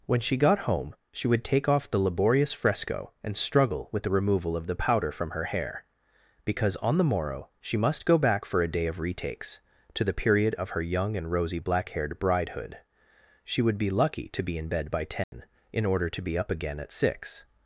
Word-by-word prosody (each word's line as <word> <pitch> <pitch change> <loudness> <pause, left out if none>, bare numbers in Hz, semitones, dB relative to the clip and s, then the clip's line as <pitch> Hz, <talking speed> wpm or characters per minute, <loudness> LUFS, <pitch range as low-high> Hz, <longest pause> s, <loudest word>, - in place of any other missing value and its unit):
When 125 - +3
she 125 +3 +1
got 175 +9 +6
home - - -2 0.2
she - - -2
would 120 -1 +3
take 140 +1 +2
off 145 0 +2
the 100 - +2
laborious 115 +10 +3
fresco - - 0
and 105 -2 -4
struggle 140 -1 +3
with 105 -2 -3
the 105 - -1
removal 95 -4 +1
of 80 - -7
the 90 - -3
powder - - +1
from - - -5
her - - -3
hair, - - -4 0.6
because 105 -3 0
on 155 - +1
the 185 - +5
morrow 75 - -1
she 115 - -2
must 115 +8 +1
go 170 -1 +8
back 115 -8 +3
for 85 - +1
a 85 - -2
day 85 -1 0
of 80 0 -5
retakes 90 +3 -5 0.3
to - - +1
the - - 0
period 105 -1 +3
of 95 +1 -5
her 80 - -1
young 90 +5 -1
and 85 -4 -5
rosy 85 -1 0
black 90 +1 -1
haired 75 - -4
bridehood. 90 -3 -1 0.7
She - - +1
would 115 -3 +2
be 100 -2 0
lucky 95 - +1
to - - -2
be 90 -3 -4
in 80 0 -6
bed 80 -3 -2
by - - -2
ten - - -6 0.3
in 110 - -1
order 95 -3 +1
to 85 - -5
be 90 -2 -4
up 90 - -2
again 75 -5 -4
at 70 - -10
six. - - 0
95 Hz, 220 wpm, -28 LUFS, 85-115 Hz, 0.7 s, go